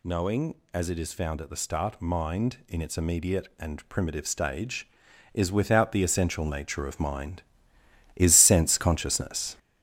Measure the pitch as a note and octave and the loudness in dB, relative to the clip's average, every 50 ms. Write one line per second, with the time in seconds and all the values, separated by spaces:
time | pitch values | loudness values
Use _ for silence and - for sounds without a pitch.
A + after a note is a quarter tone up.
0 | - F2 F2 E2+ E2+ G2 A2 C3 D#3 D#3+ - _ _ _ - F2 F2 F2 F2+ D#2+ | -4 -4 -2 -2 -2 0 -2 -2 -2 -4 -8 _ _ _ -6 -4 -4 -2 -4 -4
1 | D#2+ - - - F2+ D#2+ D#2+ D2+ D#2+ - D2 - - - F2 D#2 F2 G#2+ - - | -6 -6 -6 -6 -4 -4 -4 -6 -8 -10 -8 -10 -6 -4 -4 -2 -2 -4 -4 -6
2 | E2+ E2+ F2 E2+ D#2+ D#2 E2+ G2 A2+ B2+ B2+ - _ _ - E2 D#2+ D2 - - | -4 -2 -2 0 -2 -2 -2 -2 -2 -2 -4 -6 _ _ -6 -4 -4 -4 -4 -4
3 | D#2+ E2 E2+ E2+ D#2+ F2+ F#2+ F#2 - - _ - E2 D#2+ D2+ D2+ - _ - G#2 | -2 -2 -2 -2 -2 -2 -2 -2 -4 -6 _ -10 -8 -8 -8 -10 -12 _ -4 -2
4 | F#2 D#2+ D2 D2+ - - - - F2 C#2+ C2+ D#2+ A2 B2+ - - - _ _ _ | -2 -2 -2 -6 -6 -6 -4 -4 -4 -4 -4 -6 -8 -8 -8 -10 -12 _ _ _
5 | _ _ - - - _ - A#2 G2+ F2 G2 G#2 G2 - A2+ A2 A2 - - G2+ | _ _ -20 -20 -20 _ -2 0 0 2 2 0 4 6 6 4 4 4 2 0
6 | F#2 F2 - - F2+ E2 - - D#2 D#2 D2 C#2+ C#2+ - - C#2+ C#2+ C#2 - - | 2 2 2 2 2 0 0 -2 -4 -4 -4 -6 -6 -6 -6 -6 -6 -6 -4 -4
7 | D2+ D2 C#2+ C#2 C#2 D2+ F2+ - _ _ _ _ _ _ _ _ _ _ _ _ | -4 -4 -4 -6 -8 -10 -12 -14 _ _ _ _ _ _ _ _ _ _ _ _
8 | _ _ - - F2+ F2 - - - - G#2 E2+ D#2+ - - - - F2+ D#2+ - | _ _ 0 2 4 6 8 8 8 8 8 6 6 4 0 2 2 2 2 2
9 | - D2 - - - - - - - - - _ _ _ _ _ | 0 -4 -4 -4 -4 -6 -6 -6 -6 -8 -10 _ _ _ _ _